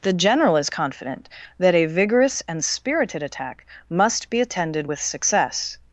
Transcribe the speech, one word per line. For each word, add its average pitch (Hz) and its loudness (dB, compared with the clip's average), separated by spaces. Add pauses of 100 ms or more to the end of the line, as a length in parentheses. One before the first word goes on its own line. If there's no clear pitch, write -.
The 190 0
General 202 4
is 147 0
confident - -6 (300)
that 180 4
a 165 6
vigorous 208 2
and 165 -6
spirited 262 -4
attack 135 -12 (200)
must 196 0
be 233 0
attended 160 -2
with 143 -6
success. - -2 (160)